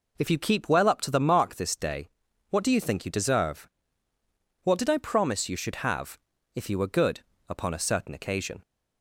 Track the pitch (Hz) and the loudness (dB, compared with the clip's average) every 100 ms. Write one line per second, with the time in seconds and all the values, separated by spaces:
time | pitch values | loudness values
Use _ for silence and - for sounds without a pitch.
0 | _ _ 147 160 - 208 - 160 208 - | _ _ -2 0 2 0 4 4 4 2
1 | - 135 143 175 113 - 90 - 80 71 | 0 0 4 4 2 -2 -6 -4 -4 -6
2 | 73 _ _ _ _ 202 202 247 - 98 | -10 _ _ _ _ 0 2 2 2 -2
3 | 95 104 101 123 80 73 - _ _ _ | -2 -2 2 2 0 -4 -16 _ _ _
4 | _ _ _ _ _ _ - 180 254 302 | _ _ _ _ _ _ 0 2 2 -2
5 | - 220 170 101 - 90 - - 127 76 | 0 0 2 -2 -4 -6 -6 -4 -4 -4
6 | 69 - _ _ _ - - 98 98 175 | -6 -16 _ _ _ -10 -4 -2 0 2
7 | 127 - _ _ _ - 92 80 - 98 | 0 0 _ _ _ -6 -4 -4 -2 -2
8 | - 71 - 98 - - _ _ _ _ | -4 -10 -4 -4 -4 -12 _ _ _ _